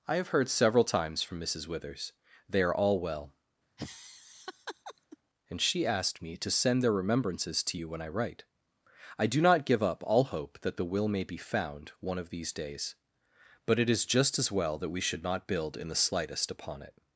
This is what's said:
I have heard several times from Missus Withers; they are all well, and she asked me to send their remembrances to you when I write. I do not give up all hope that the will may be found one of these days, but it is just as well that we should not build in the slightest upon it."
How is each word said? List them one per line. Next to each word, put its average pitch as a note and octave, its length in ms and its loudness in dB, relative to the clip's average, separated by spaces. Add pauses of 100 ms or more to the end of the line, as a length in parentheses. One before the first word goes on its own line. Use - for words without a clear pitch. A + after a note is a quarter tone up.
I D#3 80 0
have F3+ 140 -2
heard C3+ 200 4
several A#2 340 6
times D#2+ 380 0
from - 160 -6
Missus D#2+ 300 -6
Withers; D2 460 -8 (360)
they G2 140 4
are F2 100 2
all G2+ 260 4
well, D2+ 340 -4 (2250)
and - 120 -6
she E3+ 240 0
asked G2+ 360 -2
me E2 160 -10
to - 120 -6
send B2+ 320 2
their A#2+ 120 4
remembrances F#2+ 680 0
to - 140 -4
you E2 140 -6
when D#2+ 120 -6
I D#2+ 80 -8
write. G2 360 -6 (720)
I G#2+ 80 2
do A#2 160 2
not F3 240 6
give A#2 160 4
up F#2 240 0
all A#2+ 200 6
hope D2+ 360 -6
that F#2 160 -4
the F#2 80 0
will G2+ 240 0
may G2 140 -2
be F2 160 -8
found D#2 600 -6
one F#2 200 -4
of E2+ 100 -8
these E2+ 240 -8
days, D2 420 -8 (720)
but A2+ 140 4
it A#2 100 2
is A2+ 160 2
just C3 320 2
as - 140 -2
well E2+ 260 0
that D#2+ 140 -4
we F2 100 -2
should E2 220 -4
not F#2 240 -4
build D#2+ 300 -2
in D#2+ 120 -8
the D#2+ 60 -6
slightest D#2 560 -2
upon C#2+ 320 -10
it." - 140 -18 (180)